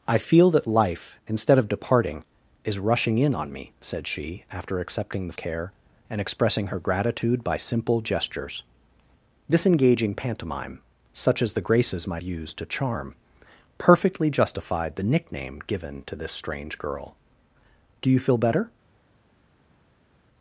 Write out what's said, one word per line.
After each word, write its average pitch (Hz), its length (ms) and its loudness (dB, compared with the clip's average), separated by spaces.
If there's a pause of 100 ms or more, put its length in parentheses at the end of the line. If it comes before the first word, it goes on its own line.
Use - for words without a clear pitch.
"I 117 100 2
feel 170 340 6
that 156 160 2
life, 107 600 0
instead 131 320 4
of 104 100 -2
departing, 95 540 0 (400)
is 104 160 -6
rushing 110 380 0
in 135 180 2
on 73 160 -6
me," 67 280 -14
said - 280 -8
she, 78 440 -8
after 95 280 -6
accepting - 480 -2
the 82 60 -10
Care 82 400 -6 (360)
and 104 120 -4
expressing 101 480 0
her 95 100 -6
gratitude 113 640 0
by 80 140 -2
simple 117 440 0
gestures. 80 640 -4 (840)
This 160 180 6
engaging 123 480 4
pantomime, 71 680 -8 (320)
such - 280 2
as 113 120 0
the 101 80 -2
Graces 110 460 2
might 85 160 -4
used 85 360 -6
to 82 80 -8
charm, 78 500 -6 (640)
perfectly 175 520 4
justified 85 680 -2
the 95 80 -4
nickname 71 600 -4
given 71 380 -8
to - 120 -12
this 78 160 -10
strange 76 460 -8
girl. 69 380 -8 (840)
"Do 131 100 2
you 127 80 4
feel 127 180 2
better?" 120 340 0 (1700)